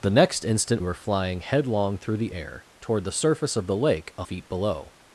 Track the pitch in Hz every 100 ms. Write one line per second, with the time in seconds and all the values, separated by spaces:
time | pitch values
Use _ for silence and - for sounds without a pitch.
0 | 101 110 185 - - 110 - 117 90 85
1 | - 98 92 92 - 135 131 107 101 101
2 | - 107 110 90 78 - - - - 107
3 | 92 - 156 151 147 113 92 98 147 85
4 | - - 90 90 - 92 101 78 69 -
5 | -